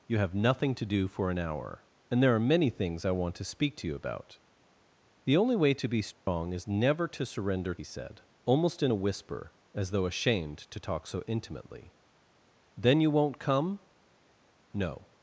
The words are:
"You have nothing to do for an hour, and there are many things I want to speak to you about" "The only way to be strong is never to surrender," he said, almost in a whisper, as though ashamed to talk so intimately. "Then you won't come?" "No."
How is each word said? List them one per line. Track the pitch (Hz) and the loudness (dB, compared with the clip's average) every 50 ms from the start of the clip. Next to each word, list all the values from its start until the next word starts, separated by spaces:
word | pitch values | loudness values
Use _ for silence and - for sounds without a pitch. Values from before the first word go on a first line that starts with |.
| _ | _
"You | - 117 | 0 2
have | 107 101 87 90 | 2 2 2 2
nothing | 101 107 120 131 - 147 139 123 | 2 2 2 2 2 0 -2 -2
to | - 113 | -2 -2
do | 101 104 98 95 | 0 2 0 0
for | 95 - - 98 92 | 0 -2 -2 -2 0
an | 90 90 | 0 -2
hour, | 85 80 78 69 58 50 50 - _ _ _ _ _ _ | -2 -2 -4 -6 -8 -10 -12 -16 _ _ _ _ _ _
and | 123 123 | 2 4
there | 135 131 117 | 6 6 6
are | 110 113 127 156 | 4 4 4 4
many | 175 160 120 | 4 2 0
things | - - 104 87 82 82 - | 0 0 -2 -2 -2 -2 -2
I | 95 | -2
want | 92 92 90 87 85 | 0 0 -2 -2 -4
to | - 101 | -6 -10
speak | - - _ 151 143 - | -12 -4 _ -2 -2 -2
to | - - | -4 -6
you | 95 73 | -6 -6
about" | 69 - 64 55 - - - - _ _ _ _ _ _ _ _ _ _ _ _ _ _ _ _ _ _ | -4 -6 -8 -8 -8 -12 -16 -20 _ _ _ _ _ _ _ _ _ _ _ _ _ _ _ _ _ _
"The | - 135 | 2 2
only | 170 220 254 254 | 4 4 2 2
way | 202 156 143 139 | 4 4 2 2
to | - - | 2 -2
be | 113 117 113 | 0 0 0
strong | 101 - - _ _ 95 90 85 82 87 90 | -2 -2 -10 _ _ -2 -2 0 -2 -4 -4
is | 90 - | -6 -4
never | 104 101 101 117 135 151 160 170 160 | -2 0 2 2 2 2 0 -2 -6
to | - - 139 | -4 -8 -8
surrender," | - - - 98 98 95 92 87 90 87 | -6 -6 -4 -2 -2 -2 -2 -2 -4 -6
he | - 78 | -6 -10
said, | - - - 64 69 - - - _ _ _ _ | -12 -10 -12 -12 -12 -14 -18 -20 _ _ _ _
almost | 123 127 151 170 170 - - | 2 2 4 4 0 0 0
in | 151 131 | 2 2
a | 113 98 | 2 2
whisper, | 92 101 95 - - - - 55 - 85 _ _ _ _ - | 2 0 -2 -2 -8 -10 -10 -10 -10 -14 _ _ _ _ -4
as | 104 98 87 | -4 -4 0
though | 101 101 92 | 0 0 0
ashamed | 90 - - - 127 117 95 80 76 73 | 0 -2 0 0 2 2 2 0 -4 -8
to | - - _ - 87 | -12 -14 _ -12 -10
talk | - - 85 78 - | -4 -4 -4 -4 -4
so | - - 92 - | -6 -6 -6 -4
intimately. | - 113 113 - - 78 67 - - - 62 - 82 _ _ _ _ _ _ _ _ _ _ _ _ _ _ _ _ _ | -2 -4 -4 -4 -6 -12 -12 -12 -14 -18 -18 -18 -20 _ _ _ _ _ _ _ _ _ _ _ _ _ _ _ _ _
"Then | - 98 120 139 156 | 2 4 6 6 6
you | 160 156 | 4 4
won't | 147 151 147 147 123 | 4 4 2 2 -2
come?" | - - 147 135 135 156 185 196 196 _ _ _ _ _ _ _ _ _ _ _ _ _ _ _ _ _ _ - | -4 -2 0 0 0 0 -2 -6 -8 _ _ _ _ _ _ _ _ _ _ _ _ _ _ _ _ _ _ -4
"No." | 101 95 82 69 - - _ _ _ | -2 -2 -2 -4 -8 -16 _ _ _